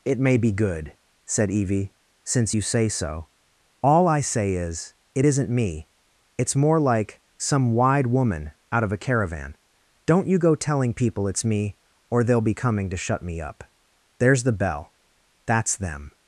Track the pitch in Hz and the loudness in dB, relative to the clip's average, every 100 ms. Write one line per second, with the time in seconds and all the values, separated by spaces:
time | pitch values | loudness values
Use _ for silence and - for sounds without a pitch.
0 | 123 117 135 127 113 101 104 80 76 - | -2 0 4 4 2 0 -2 -2 -10 -16
1 | _ _ - - 104 104 95 98 98 _ | _ _ -6 -2 0 0 0 -2 -4 _
2 | _ _ - 131 110 107 - 120 110 - | _ _ -4 -2 0 -2 -2 0 0 -2
3 | 80 78 76 _ _ _ _ _ 131 160 | -6 -8 -12 _ _ _ _ _ 4 4
4 | 180 151 135 120 98 92 85 85 - _ | 4 2 0 -2 0 -2 -4 -8 -12 _
5 | _ 131 147 135 110 120 107 78 - _ | _ 0 2 2 0 0 -2 -4 -12 _
6 | _ _ _ - 120 139 147 160 139 113 | _ _ _ -4 -2 2 2 2 2 0
7 | 104 - _ _ - 143 123 113 127 139 | -2 -10 _ _ -2 2 2 2 4 2
8 | 123 127 123 82 76 _ _ 117 107 101 | 2 2 0 -2 -8 _ _ -2 -2 -4
9 | - 120 95 80 69 78 _ _ _ _ | -2 0 -2 -6 -10 -16 _ _ _ _
10 | - 175 156 185 165 151 - 143 123 107 | 0 2 2 2 2 2 0 0 0 0
11 | 120 104 101 92 117 104 104 - _ _ | -2 0 -4 -2 -2 -2 -2 -8 _ _
12 | _ 120 117 120 110 101 127 104 98 90 | _ 0 2 2 2 0 0 0 -2 -6
13 | - 107 87 82 76 - - _ _ _ | -4 -4 -4 -8 -10 -14 -20 _ _ _
14 | _ _ 123 135 123 98 98 76 78 _ | _ _ 2 4 2 0 -2 -4 -12 _
15 | _ _ _ _ - 113 - - 92 71 | _ _ _ _ -2 0 0 -6 -6 -8
16 | 71 _ | -14 _